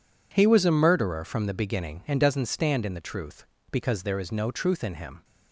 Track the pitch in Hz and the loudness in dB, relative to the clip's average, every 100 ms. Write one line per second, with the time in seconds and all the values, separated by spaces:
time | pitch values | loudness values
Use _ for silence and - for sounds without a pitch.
0 | _ _ _ - 214 226 175 156 160 180 | _ _ _ 4 6 6 6 4 4 4
1 | 98 80 82 110 104 95 104 104 82 80 | 0 -2 -4 -2 -2 -2 -2 -2 -6 -10
2 | - 139 143 139 120 - 156 135 101 90 | -4 2 2 2 -6 -2 -2 0 -2 -6
3 | - 104 76 - _ _ _ 131 - 104 | -8 -8 -10 -14 _ _ _ -4 -2 -4
4 | 98 98 90 107 110 - 180 185 104 80 | -2 -4 -4 -4 -4 -2 -2 -2 -4 -8
5 | 76 67 _ _ _ | -12 -14 _ _ _